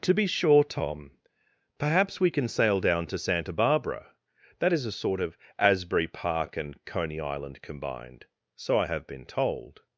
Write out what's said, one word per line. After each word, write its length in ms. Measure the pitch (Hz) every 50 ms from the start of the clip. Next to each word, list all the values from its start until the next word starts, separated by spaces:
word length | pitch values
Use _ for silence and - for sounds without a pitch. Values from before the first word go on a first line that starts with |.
"To 120 | - 175 180
be 120 | 190 208
sure, 380 | 185 - - - 156 147 147 143
Tom. 540 | 143 - 147 - 73 76 76 73 71 _ _ _ _ _ _ _ _ _ _ _ _ _
Perhaps 420 | _ 143 151 160 180 202 190 - -
we 120 | 185 175
can 160 | - 151 127
sail 320 | 113 - - 117 107 101 95
down 260 | 95 92 85 85 85
to 100 | - -
Santa 360 | 87 - - 90 85 78 - 82
Barbara. 640 | 90 110 131 151 151 113 87 62 55 - - _ _ _ _ _ _ - - _ _
That 140 | 165 185 180
is 120 | 151 127
a 60 | 113
sort 300 | - - - 104 95 92
of 160 | 90 82 - _ - - _
Asbury 500 | - 101 101 98 92 92 85 92 87 82
Park 500 | 80 - - - 87 82 82 78 76 -
and 260 | 82 76 73 71 _ _
Coney 340 | - - 95 85 80 78 78
Island 420 | 76 71 71 71 71 71 69 -
combined, 640 | - - 78 71 69 69 64 60 60 62 64 60 - _ _ _ _ _ _
so 220 | - - - 131
I 100 | 110 92
have 220 | 85 82 76 76
been 180 | - 71 65 62
told." 560 | - - 135 135 113 78 64 57 64 - - _ _ _